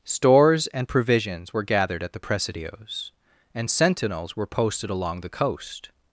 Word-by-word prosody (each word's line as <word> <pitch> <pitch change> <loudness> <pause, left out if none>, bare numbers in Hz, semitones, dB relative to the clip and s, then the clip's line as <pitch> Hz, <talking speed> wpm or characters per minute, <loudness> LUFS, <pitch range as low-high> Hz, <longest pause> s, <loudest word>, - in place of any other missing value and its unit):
Stores 150 +4 +6
and 125 -1 -5
provisions 115 -9 0
were 110 -2 -3
gathered 95 -5 0
at - - -9
the - - -12
presidios, 100 +6 -6 0.4
and 115 0 -6
sentinels 110 - 0
were 105 -2 -4
posted 110 -2 -2
along 90 -2 -4
the 90 - -11
coast. - - -5
110 Hz, 145 wpm, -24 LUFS, 90-125 Hz, 0.4 s, Stores